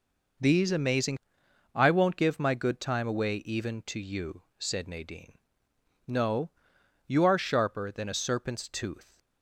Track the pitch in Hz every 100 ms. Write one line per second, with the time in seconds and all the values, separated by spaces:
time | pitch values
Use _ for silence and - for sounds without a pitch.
0 | _ _ _ _ 135 170 190 175 135 131
1 | 127 135 _ _ _ _ _ 113 135 175
2 | 185 - 160 151 139 123 123 120 - 120
3 | 117 110 107 104 - 113 117 113 - 110
4 | 98 98 80 90 _ _ - 98 87 85
5 | 80 80 - _ _ _ _ _ _ _
6 | - 123 113 110 160 _ _ _ _ _
7 | - 139 180 190 - 127 107 - 101 104
8 | 104 95 - 123 - 120 - - 101 -
9 | - _ _ _